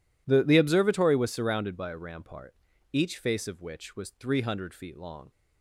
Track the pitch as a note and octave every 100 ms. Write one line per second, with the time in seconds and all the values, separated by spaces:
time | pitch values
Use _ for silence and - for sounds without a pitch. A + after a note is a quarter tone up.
0 | _ _ - C3+ C#3+ D#3 D3+ F3 G3+ G3
1 | F3 C#3 A#2+ - A2+ G#2+ G2+ F#2 F2+ E2
2 | E2+ E2 - D2+ B1+ _ _ _ _ C#3
3 | F3 - B2 A2+ - F2+ E2+ D#2+ - -
4 | F#2+ _ B2 C#3 A#2 G#2 F2+ - F2+ D2+
5 | F2 D2+ C2+ _ _ _